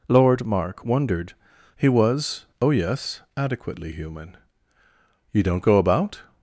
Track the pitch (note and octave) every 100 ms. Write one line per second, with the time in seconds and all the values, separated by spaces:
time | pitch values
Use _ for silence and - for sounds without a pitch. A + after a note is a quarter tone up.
0 | - B2+ C3 B2+ A2+ G2 F2 - A#2+ B2+
1 | C3+ E2+ E2+ - _ _ _ _ C#3 A#2+
2 | A2 C#3 D3 - _ _ C3+ C3 E2+ C3
3 | - - _ - C#3 B2+ - - E2 D#2+
4 | D#2+ D#2+ E2+ - _ _ _ _ _ _
5 | _ _ _ G#2+ F#2 F2+ A2 G2+ F2+ G#2
6 | G#3 - - _